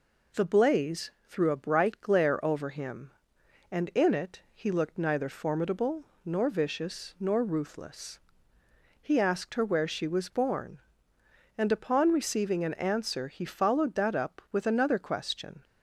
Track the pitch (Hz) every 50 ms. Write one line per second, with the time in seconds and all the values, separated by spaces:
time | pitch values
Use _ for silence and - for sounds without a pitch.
0 | _ _ _ _ _ _ _ - 196 170 - 202 226 277 302 175 139 151 165 -
1 | - - _ _ _ _ - - 175 160 147 139 - 151 156 160 175 226 - _
2 | - - 202 185 160 147 139 - - 156 156 147 143 139 139 147 139 131 117 107
3 | 135 139 _ _ _ _ _ _ _ _ _ _ _ _ 202 175 170 - _ 240
4 | 302 359 220 143 165 - - - _ _ _ - - 214 180 170 156 - _ -
5 | 165 156 151 143 139 135 - - - 160 151 156 170 170 190 190 233 262 320 320
6 | 285 _ _ _ _ 175 165 185 226 294 214 180 151 143 - - 165 180 - -
7 | - - - _ 196 190 202 233 247 208 160 156 147 - - - 87 76 - -
8 | - - - _ _ _ _ _ _ _ _ _ _ _ _ _ _ _ _ _
9 | _ - 302 262 202 185 180 180 - _ - 247 226 202 185 156 156 160 - -
10 | 165 156 170 185 185 - _ 247 254 269 196 139 117 - - 143 _ _ _ _
11 | _ _ _ _ _ _ _ _ _ _ _ - 220 214 214 208 - - 254 269
12 | 302 339 330 302 - - - 220 208 196 196 175 170 160 - - - 190 202 226
13 | 220 - - 131 127 139 - - 180 151 - - 190 202 247 302 311 247 - 208
14 | 196 220 208 143 127 - _ - _ _ - 202 - 226 220 233 262 285 254 196
15 | - - - 92 - - - - - - - 147 _ _ _ _